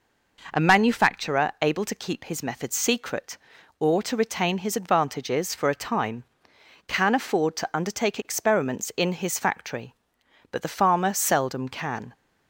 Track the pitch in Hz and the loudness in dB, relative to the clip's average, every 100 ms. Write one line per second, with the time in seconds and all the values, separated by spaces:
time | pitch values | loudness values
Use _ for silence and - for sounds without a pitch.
0 | _ _ _ _ - 151 160 196 226 226 | _ _ _ _ -4 2 6 6 6 4
1 | 196 - - 139 147 - 151 156 208 - | 2 2 -2 2 0 2 0 0 -4 -6
2 | - - - 165 131 113 135 - - 240 | -6 -8 -6 -6 -6 -6 -6 -2 0 0
3 | - - - - _ - - _ 156 175 | -2 -8 -8 -18 _ -20 -20 _ 2 2
4 | - 226 226 - 175 190 202 220 185 170 | 0 -2 -2 0 0 0 -2 -4 2 2
5 | 147 - - 131 185 - 143 143 - 220 | 2 -4 -2 -2 -2 -2 -2 -2 -2 -2
6 | 110 117 - _ _ _ - - - - | -2 -6 -14 _ _ _ -20 -20 -6 0
7 | 190 247 - 190 156 - - 156 180 - | 2 2 0 0 0 -2 -4 -4 -4 -2
8 | 220 - - - 220 214 131 127 - - | -2 -2 -6 -2 2 2 0 -4 -6 -2
9 | 175 180 180 - 190 - - 120 123 _ | -2 -2 -4 -2 -2 -4 -8 -10 -12 _
10 | _ _ _ _ _ 127 160 - 190 175 | _ _ _ _ _ -6 -6 2 4 4
11 | 185 202 - 156 131 131 131 - 156 113 | 2 0 2 2 2 -4 -6 -6 -6 -6
12 | 117 _ _ _ | -10 _ _ _